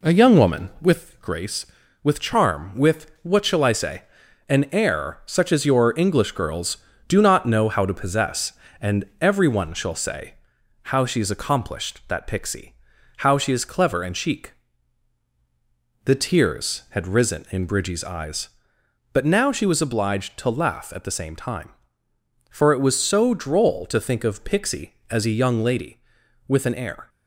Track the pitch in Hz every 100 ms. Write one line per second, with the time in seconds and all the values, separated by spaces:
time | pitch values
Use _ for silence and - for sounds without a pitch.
0 | 156 175 254 190 95 - 92 - 180 165
1 | - _ - 80 95 - - _ _ _
2 | 147 147 - 233 139 73 90 98 151 156
3 | - _ 170 202 - 170 135 107 76 82
4 | _ _ _ _ - 139 139 185 214 78
5 | 69 - - - 135 151 143 127 117 151
6 | 185 151 101 - 82 80 85 - _ _
7 | _ 190 208 185 120 110 110 104 98 95
8 | 92 104 104 - - _ - - 104 101
9 | - _ 180 196 170 107 82 85 92 80
10 | - - - - _ _ _ _ - 135
11 | 127 120 101 104 - 139 - - - -
12 | - 87 - 98 - - - _ _ _
13 | _ - 139 143 - 123 - - 175 90
14 | 90 87 - 147 - _ _ _ _ _
15 | _ _ _ _ _ _ _ _ _ _
16 | - 135 - 180 104 62 - - _ 104
17 | 90 107 120 80 - 95 90 101 90 85
18 | - 85 78 76 - _ _ _ _ _
19 | _ - 147 196 277 - 202 160 139 117
20 | 101 98 - - 123 120 160 - - -
21 | - - 80 80 - 98 - _ _ _
22 | _ _ _ _ _ - 147 135 135 -
23 | - 202 240 190 135 170 233 - - 113
24 | - 120 113 101 - 196 - - - _
25 | _ 117 113 110 127 117 113 123 - _
26 | _ _ _ _ - 135 123 120 117 -
27 | - _